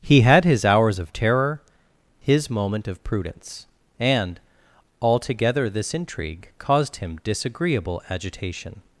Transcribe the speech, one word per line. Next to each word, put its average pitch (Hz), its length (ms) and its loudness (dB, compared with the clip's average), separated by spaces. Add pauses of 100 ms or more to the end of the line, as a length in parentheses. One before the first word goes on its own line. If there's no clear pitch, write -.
He 143 200 6
had 139 220 6
his 147 220 2
hours 104 340 4
of 85 140 -10
terror, 131 480 0 (580)
his 147 300 0
moment 104 380 -2
of 92 160 -10
prudence, - 640 -8 (320)
and, 113 400 0 (640)
altogether 120 680 0
this 104 240 -4
intrigue 85 640 -8
caused 143 400 -2
him 82 260 -8
disagreeable 107 840 -4
agitation. 92 720 -10 (180)